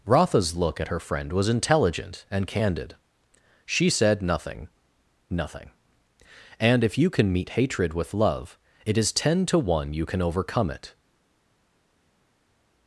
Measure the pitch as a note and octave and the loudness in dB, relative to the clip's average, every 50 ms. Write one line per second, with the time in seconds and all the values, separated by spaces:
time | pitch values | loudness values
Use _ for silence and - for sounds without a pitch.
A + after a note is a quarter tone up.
0 | _ G2 A#2 D3+ F#3 F3 - A#2+ F#2 D#2 E2+ F2 F2 D#2+ D2+ - E2 - F2 E2 | _ 4 4 4 4 4 2 2 2 0 -2 -2 -2 -2 -2 -4 -6 -4 -6 -8
1 | - - F2 C#2+ C#2+ D2 F2 F#2+ G2 G#2+ A#2+ A#2+ - - D#3 D#3+ A#2+ F2 E2+ - | -6 -6 -6 -6 -4 -2 -2 0 0 2 0 0 2 2 2 4 4 2 0 -2
2 | G2+ F#2 F#2 - - _ G2+ G2 G2 - - - A2 G2+ F2 D#2 C2 - - _ | -10 -10 -14 -18 -12 _ -4 -4 -4 -2 -2 0 0 0 -2 -4 -6 -12 -16 _
3 | _ _ _ _ _ _ _ _ _ _ _ _ _ - - - F3 F3+ - - | _ _ _ _ _ _ _ _ _ _ _ _ _ -6 -2 0 0 0 2 2
4 | A2+ G#2 G#2+ G2 F2+ F2 E2+ D#2 - - - A1 D#2 - _ _ _ _ _ _ | 2 2 2 2 0 -2 -2 -2 -4 -10 -12 -12 -14 -16 _ _ _ _ _ _
5 | _ _ _ _ _ _ F2+ E2+ D#2 - - - - - _ _ _ _ _ _ | _ _ _ _ _ _ -4 -4 -4 -6 -8 -16 -18 -18 _ _ _ _ _ _
6 | _ _ _ _ _ - - - - - - _ A2 A#2 B2 B2 A2+ G#2 - C3 | _ _ _ _ _ -20 -20 -20 -20 -20 -6 _ 2 4 4 4 2 2 2 2
7 | E3 F#3 - - A2 G2 F2+ F2+ F2 - - A#2 B2+ C3+ - - F#2 D#2+ D#2 E2+ | 0 2 2 2 2 2 2 0 -2 -2 0 -2 0 0 0 -2 -2 -2 0 -4
8 | E2 - - G2+ G#2+ F#2+ D2 B1+ C2 - - _ _ _ _ _ _ A2 G#2 A2+ | -4 -4 0 2 2 2 2 -2 -8 -14 -18 _ _ _ _ _ _ 0 0 2
9 | G#2+ - - - - C#3+ E3 F#3 F#3 - - E3+ C3 F2+ E2 D#2 C#2+ D2 D2+ D#2 | 0 0 -2 0 0 2 2 2 0 2 2 2 2 2 0 0 0 -4 -2 -4
10 | D#2+ - - F#2 F2+ E2+ D#2+ F#2 F2+ - - B2+ A2 D#2+ C2+ - - - _ _ | -2 -2 0 0 0 0 0 -2 -4 0 0 0 0 0 -4 -8 -14 -20 _ _
11 | _ _ _ _ _ _ _ _ _ _ _ _ _ _ _ _ _ _ _ _ | _ _ _ _ _ _ _ _ _ _ _ _ _ _ _ _ _ _ _ _
12 | _ _ _ _ _ _ _ _ _ _ _ _ _ _ _ _ _ | _ _ _ _ _ _ _ _ _ _ _ _ _ _ _ _ _